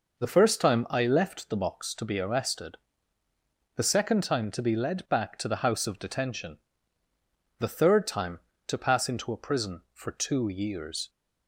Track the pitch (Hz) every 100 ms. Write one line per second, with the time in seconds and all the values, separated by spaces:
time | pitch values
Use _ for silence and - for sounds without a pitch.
0 | _ _ 123 175 220 - 156 120 120 127
1 | 120 143 180 - - 104 90 - - -
2 | 113 101 92 127 - - 82 - _ _
3 | _ _ _ _ _ _ _ - - 196
4 | 208 214 - 135 107 - 120 110 131 185
5 | - 127 104 - 113 110 127 110 - 95
6 | 95 - 131 113 - 127 _ _ _ _
7 | _ _ _ _ _ _ 120 - 165 208
8 | 208 110 90 87 _ _ - 131 - 127
9 | - 120 - 110 - 139 101 85 _ -
10 | - - - 139 110 92 104 95 78 -
11 | - _ _ _